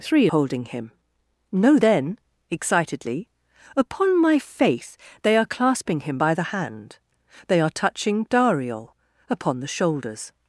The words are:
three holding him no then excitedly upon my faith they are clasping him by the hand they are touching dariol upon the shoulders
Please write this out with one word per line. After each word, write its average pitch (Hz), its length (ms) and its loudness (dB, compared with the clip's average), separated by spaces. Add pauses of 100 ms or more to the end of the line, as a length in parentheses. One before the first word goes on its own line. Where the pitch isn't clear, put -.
three 285 300 4
holding 135 340 0
him 113 280 -10 (580)
no 233 280 4
then 196 380 2 (320)
excitedly 156 800 -4 (460)
upon 370 440 2
my 320 180 4
faith - 600 -2 (240)
they 220 160 4
are 220 80 2
clasping 240 560 -2
him 135 180 -6
by 156 160 2
the 170 160 -4
hand 110 480 -8 (500)
they 175 140 2
are 156 200 -2
touching 208 440 -2
dariol 139 680 -2 (360)
upon 131 300 -2
the 135 100 -8
shoulders 139 600 -4 (180)